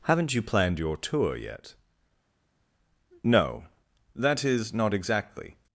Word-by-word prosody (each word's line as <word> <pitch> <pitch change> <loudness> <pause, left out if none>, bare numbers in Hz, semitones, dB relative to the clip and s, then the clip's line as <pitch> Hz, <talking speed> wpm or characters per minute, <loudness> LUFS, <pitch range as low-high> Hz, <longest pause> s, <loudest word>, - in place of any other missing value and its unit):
"Haven't 165 -3 +3
you 120 - +1
planned 90 -6 +1
your 80 -1 -3
tour - - -1
yet?" - - -13 1.5
"No 115 -9 +3 0.5
that 140 +3 +1
is, 120 -4 0
not 110 -2 +1
exactly." 105 +1 -3
110 Hz, 115 wpm, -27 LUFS, 100-125 Hz, 1.5 s, Haven't